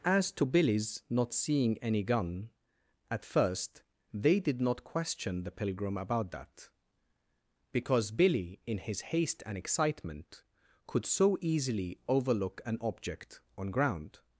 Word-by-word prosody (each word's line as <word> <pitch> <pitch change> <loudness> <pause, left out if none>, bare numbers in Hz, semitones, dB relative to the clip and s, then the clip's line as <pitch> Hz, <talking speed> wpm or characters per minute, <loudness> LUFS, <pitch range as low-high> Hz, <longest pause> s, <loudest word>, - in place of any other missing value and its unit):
As 190 +1 +4
to 145 - +2
Billy's 110 -8 +3
not 120 0 +1
seeing 130 -8 +2
any 110 -3 0
gun 100 -2 -1 0.6
at - - -4
first 90 0 0 0.3
they 150 - +5
did 145 -10 -1
not 125 -1 0
question 130 - -3
the - - -7
Pilgrim 100 -1 -3
about 100 +1 -2
that, - - -14 1.0
because 120 -3 +2
Billy 105 - +3
in 115 -3 -2
his 100 0 -5
haste 165 -2 -1
and 105 -3 -6
excitement 90 - -2 0.4
could - - -1
so 195 0 +5
easily 130 - -1
overlook 125 -7 +1
an 115 -1 -2
object 110 -5 -6 0.2
on 95 0 -5
ground. 115 - -1
115 Hz, 135 wpm, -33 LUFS, 95-145 Hz, 1.0 s, they